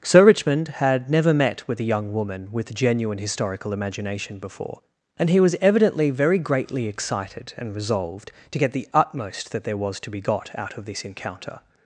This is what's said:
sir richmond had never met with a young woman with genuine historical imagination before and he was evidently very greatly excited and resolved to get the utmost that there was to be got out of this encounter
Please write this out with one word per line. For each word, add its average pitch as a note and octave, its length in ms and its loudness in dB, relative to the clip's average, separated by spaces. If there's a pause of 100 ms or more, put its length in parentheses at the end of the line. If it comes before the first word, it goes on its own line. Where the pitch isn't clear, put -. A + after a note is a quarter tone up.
sir F#3 220 8
richmond D#3+ 420 6
had C3+ 440 0
never D#3+ 200 4
met C#3+ 360 2
with A#2 120 -4
a A#2 40 -4
young G#2+ 280 -2
woman G2 400 -6
with A2+ 220 -6
genuine A2+ 460 0
historical G#2 520 -4
imagination G2+ 680 -6
before - 420 -10 (360)
and E3 120 0
he F#3 100 6
was F3+ 220 4
evidently G3 480 4
very C#3+ 300 2
greatly C3 480 -2
excited - 680 -6
and A2 200 -8
resolved G2+ 560 -4 (180)
to - 80 -8
get C3+ 140 0
the B2+ 240 -6
utmost C3+ 560 0
that A2 120 -6
there G#2 140 -4
was G2+ 220 -4
to - 100 -12
be G#2 100 -8
got G2 380 -2
out G2 180 -8
of G#2 100 -12
this G#2 200 -10
encounter F#2+ 540 -10 (260)